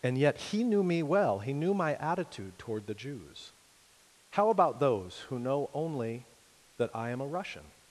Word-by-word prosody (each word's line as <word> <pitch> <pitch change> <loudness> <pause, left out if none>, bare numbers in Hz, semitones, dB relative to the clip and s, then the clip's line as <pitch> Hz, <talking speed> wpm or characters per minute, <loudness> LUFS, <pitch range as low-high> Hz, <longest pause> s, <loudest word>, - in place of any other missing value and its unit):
And 125 0 +1
yet 145 +1 +5
he 210 +3 -1
knew 210 -4 +4
me 170 -2 +2
well, 180 - +3
he 135 +7 -4
knew 170 +8 +1
my 160 -6 +2
attitude 150 - -4
toward 110 -1 -7
the 110 - -6
Jews, 125 +1 -12 0.8
how 205 +2 +4
about 185 -8 +5
those 95 -11 +1
who 130 - -7
know 135 +3 -1
only 125 -6 -4 0.5
that 120 -2 -1
I 115 +1 -4
am 125 +2 -5
a 135 - -5
"Russian"? 180 +7 -7
140 Hz, 180 wpm, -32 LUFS, 120-175 Hz, 0.8 s, yet